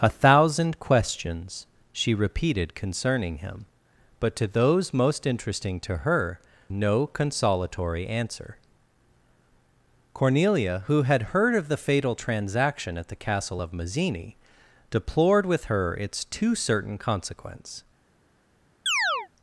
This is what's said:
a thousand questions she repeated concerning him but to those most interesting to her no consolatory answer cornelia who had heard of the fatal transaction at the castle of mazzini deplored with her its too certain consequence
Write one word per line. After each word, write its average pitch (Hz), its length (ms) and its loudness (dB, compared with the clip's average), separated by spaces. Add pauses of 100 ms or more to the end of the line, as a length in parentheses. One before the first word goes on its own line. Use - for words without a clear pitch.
a 113 60 4
thousand 156 680 4
questions 92 880 0 (240)
she - 240 0
repeated 104 580 0
concerning 101 640 -2
him 95 280 -10 (540)
but 113 180 0
to 113 100 0
those 139 480 2
most 135 320 2
interesting 104 540 -4
to 92 160 -4
her 95 420 -2 (320)
no 104 340 2
consolatory 92 1000 -2
answer - 500 -6 (1600)
cornelia 131 760 2
who 147 160 4
had 127 300 2
heard 233 200 4
of 170 140 0
the 151 100 0
fatal 135 380 0
transaction 107 840 -2
at 85 100 -8
the - 80 -12
castle 98 460 -4
of 87 140 -6
mazzini 95 640 -4 (520)
deplored 180 540 2
with 175 220 0
her 95 260 0
its 98 320 -6
too 226 300 -2
certain 104 420 -2
consequence - 880 -8 (1600)